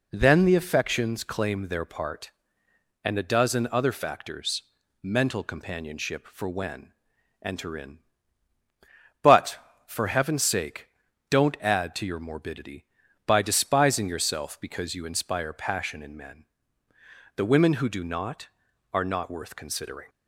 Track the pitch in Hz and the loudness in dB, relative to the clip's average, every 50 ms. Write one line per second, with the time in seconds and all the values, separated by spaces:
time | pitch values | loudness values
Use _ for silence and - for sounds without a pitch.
0 | _ _ - 101 120 131 147 175 190 185 180 175 170 - - 135 123 - - - | _ _ 0 6 8 8 8 8 8 6 6 4 2 2 0 0 2 2 -2 -2
1 | 120 113 113 110 - - - - 107 104 101 98 98 87 90 85 82 _ - - | -2 -2 -4 -6 -8 -8 -4 -2 0 0 0 -2 -4 -4 -4 -6 -6 _ -6 -6
2 | 80 76 - - - - _ _ _ _ _ _ _ _ _ _ _ _ _ _ | -6 -6 -8 -10 -16 -20 _ _ _ _ _ _ _ _ _ _ _ _ _ _
3 | _ 104 104 101 95 87 117 117 127 120 127 123 117 120 - 120 131 135 110 - | _ -2 -2 -2 -2 2 4 4 4 4 2 0 -2 0 0 0 0 0 -2 -2
4 | - 78 67 - - - 76 73 - - - - _ _ _ _ _ _ _ _ | -6 -8 -8 -8 -12 -12 -12 -8 -6 -6 -6 -6 _ _ _ _ _ _ _ _
5 | - 95 104 123 131 131 - 107 90 - - - - - 87 85 80 76 76 78 | -8 -2 0 0 0 0 -2 -6 -8 -8 -12 -12 -10 -10 -10 -8 -8 -10 -10 -10
6 | - - 82 76 _ - _ - 104 92 87 95 98 87 69 - - - _ _ | -8 -8 -8 -10 _ -18 _ -8 -8 -6 -4 -4 -6 -6 -8 -10 -16 -20 _ _
7 | _ _ _ _ _ _ _ _ - 101 95 85 - 87 80 76 69 69 71 78 | _ _ _ _ _ _ _ _ -10 -8 -8 -8 -10 -10 -10 -10 -12 -14 -18 -20
8 | _ _ _ _ _ _ _ _ _ _ _ _ _ _ _ _ _ _ - - | _ _ _ _ _ _ _ _ _ _ _ _ _ _ _ _ _ _ -20 -20
9 | _ _ _ _ - 147 131 95 - - - - - _ _ _ _ - - - | _ _ _ _ 8 10 10 10 8 0 -14 -14 -20 _ _ _ _ -12 -4 -4
10 | 110 95 - 131 139 160 156 139 - - - 98 80 73 _ - - _ _ _ | -4 0 0 0 0 0 -2 0 0 0 0 0 -4 -6 _ -16 -20 _ _ _
11 | _ _ _ _ _ _ - 135 143 147 143 - - 104 104 92 87 85 - - | _ _ _ _ _ _ 4 4 4 4 0 -2 0 2 2 2 0 -4 -8 -8
12 | 107 95 85 82 85 82 78 78 - 85 78 76 73 - 71 73 _ _ _ _ | -8 -6 -8 -8 -10 -10 -12 -10 -10 -10 -10 -10 -12 -16 -16 -18 _ _ _ _
13 | _ _ _ _ _ - 107 107 101 107 101 - - - 139 139 143 143 127 - | _ _ _ _ _ 4 4 4 4 2 0 0 2 2 4 6 6 4 4 0
14 | 104 90 85 82 - - 90 78 71 - - _ - - - - 87 85 - 90 | -2 -4 -2 -2 -2 -2 -2 -4 -8 -10 -10 _ -12 -10 -8 -8 -8 -6 -8 -8
15 | 82 82 - - - - 92 87 82 78 76 - - - 98 92 - - - 78 | -10 -6 -6 -6 -4 -4 -4 -4 -4 -6 -10 -8 -6 -6 -6 -6 -6 -8 -10 -12
16 | 73 71 76 76 69 67 69 76 78 _ _ _ _ _ _ _ _ _ _ _ | -16 -16 -16 -16 -18 -18 -20 -20 -20 _ _ _ _ _ _ _ _ _ _ _
17 | _ - - - - _ _ - 101 104 135 151 170 165 156 120 139 117 101 95 | _ -20 -20 -20 -20 _ _ -4 2 4 6 6 6 4 2 0 -2 -4 -4 -6
18 | 87 85 85 85 95 113 143 - - _ _ _ _ _ _ _ _ _ - 95 | -6 -6 -6 -6 -6 -6 -10 -12 -18 _ _ _ _ _ _ _ _ _ -2 -2
19 | 92 92 95 90 85 - 87 82 76 - - - 78 73 - - 76 71 67 71 | 0 0 -2 -4 -4 -6 -10 -12 -12 -12 -14 -16 -10 -8 -8 -8 -8 -10 -12 -14
20 | - _ _ _ _ | -16 _ _ _ _